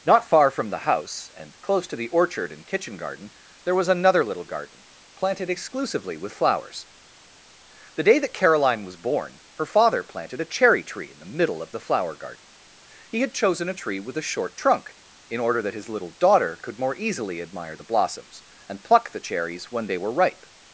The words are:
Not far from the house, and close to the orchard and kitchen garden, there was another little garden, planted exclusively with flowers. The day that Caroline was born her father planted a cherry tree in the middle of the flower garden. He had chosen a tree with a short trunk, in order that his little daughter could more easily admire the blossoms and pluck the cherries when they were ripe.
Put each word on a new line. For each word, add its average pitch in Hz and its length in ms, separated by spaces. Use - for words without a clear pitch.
Not 214 240
far 147 220
from 120 220
the 85 80
house, 92 560
and 76 260
close 190 260
to - 80
the 117 120
orchard 165 440
and 76 140
kitchen 131 320
garden, 78 380
there 185 100
was 180 120
another 180 380
little 90 180
garden, 76 420
planted 190 320
exclusively 165 720
with 90 160
flowers. - 540
The 156 80
day 214 140
that 277 160
Caroline 139 500
was 92 140
born 87 440
her 156 100
father 208 360
planted 90 400
a 160 60
cherry 214 360
tree 80 300
in 71 80
the 78 60
middle 107 360
of 82 100
the 117 80
flower 92 360
garden. 64 320
He 226 80
had 247 140
chosen 175 340
a 190 60
tree 101 260
with 110 160
a 156 60
short - 340
trunk, - 400
in 117 100
order 117 240
that 101 120
his 107 160
little 90 220
daughter 135 460
could 110 220
more 131 160
easily 110 460
admire 85 340
the - 80
blossoms - 580
and 98 140
pluck - 260
the 101 100
cherries 87 500
when 117 160
they 98 120
were 104 160
ripe. 160 320